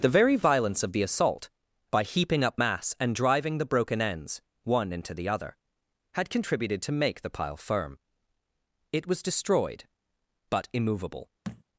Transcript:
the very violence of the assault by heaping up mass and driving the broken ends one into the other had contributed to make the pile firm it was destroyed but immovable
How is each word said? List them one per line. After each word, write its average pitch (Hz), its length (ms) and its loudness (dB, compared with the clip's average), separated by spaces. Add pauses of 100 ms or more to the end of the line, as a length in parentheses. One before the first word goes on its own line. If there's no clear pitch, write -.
the 131 80 4
very 226 260 6
violence 135 460 2
of 95 120 -2
the 101 100 2
assault - 480 0 (400)
by 107 100 4
heaping 156 420 0
up 120 180 0
mass 107 400 -2
and 120 140 2
driving 139 420 2
the 147 80 -2
broken 117 380 0
ends 85 400 -6 (200)
one 113 300 0
into 87 220 -8
the 87 140 -4
other 101 280 -4 (560)
had 269 160 -2
contributed 113 540 -2
to - 100 -4
make 147 300 0
the - 80 -8
pile 76 260 -4
firm 78 420 -4 (960)
it 160 160 -2
was 180 160 -2
destroyed 127 640 0 (640)
but 101 240 0
immovable 101 560 -2 (500)